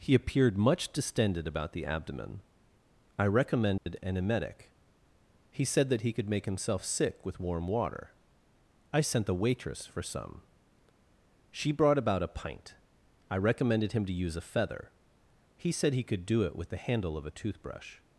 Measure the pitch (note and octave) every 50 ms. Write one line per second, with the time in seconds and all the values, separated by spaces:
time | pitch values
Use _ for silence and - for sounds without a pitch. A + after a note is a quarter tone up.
0 | - - C3+ B2 - - - C3+ C3 A#2+ F#2+ G2 G#2 B2+ E3+ - - - - D3
1 | - - - - A2+ G2+ F2+ E2+ D#2 D#2+ D2+ D#2+ D2+ D2+ - F2 C#2+ D2 D2+ D#2+
2 | D#2+ D2+ C#2+ B1+ G#1 G1+ - G2 - _ _ _ _ _ _ _ _ _ _ _
3 | _ _ _ - G2+ G#2 G2 A#2+ C#3+ - - B2+ A2 G2+ F#2+ G2 _ E2+ E2+ -
4 | - F#2 F#2 F#2 F2+ G2+ A#2 G2+ D#2 - - - - - _ _ _ _ _ _
5 | _ _ _ _ _ _ _ _ _ _ - - C#3 - - D3 C#3 C3 C3 A2
6 | G#2+ A#2 A2 - G#2+ G2+ G#2+ G2+ - G#2+ F#2+ F#2 - - G#2 F#2 - - - -
7 | D#3+ A#2+ - - - F#2+ E2 - F2+ F2+ F2 E2+ F2 F2+ G2+ A#2 G#2+ D2 - -
8 | - - _ _ _ _ _ _ _ _ _ _ _ _ _ _ _ _ - D3+
9 | D#3 - - B2 G2+ - F#2 F2+ G2+ A#2+ C3 - - - - - - - - -
10 | E2+ - - C#2 G1+ G1+ G1+ - - _ _ _ _ _ _ _ _ _ _ _
11 | _ _ _ _ _ _ _ _ _ _ - - - D3 D3+ D3 D#3 D3 D3 C#3+
12 | A#2 A2+ G2 F2+ E2+ - - - - D#2+ A#1+ G1+ - - - - _ _ _ _
13 | _ _ _ _ _ _ G2 F#2+ F#2+ A2 B2 - C#3 A#2+ A2+ A2 G#2+ G2+ - A2+
14 | G2+ F#2+ F2+ F2+ F2+ E2+ D#2+ E2+ - - - A#2+ G#2 D#2+ - - - - _ _
15 | _ _ _ _ _ _ _ _ _ _ _ _ - F3 E3 - - D3+ C3 B2+
16 | A#2 - A#2 G2 F2 F#2 A2+ A#2 G2+ D#2+ - C2+ E2+ - - G2 - - B2 A2+
17 | F#2 E2 D#2 D2+ C#2+ D2+ - - - G#2+ F#2+ - - - - - - - - -
18 | _ _ _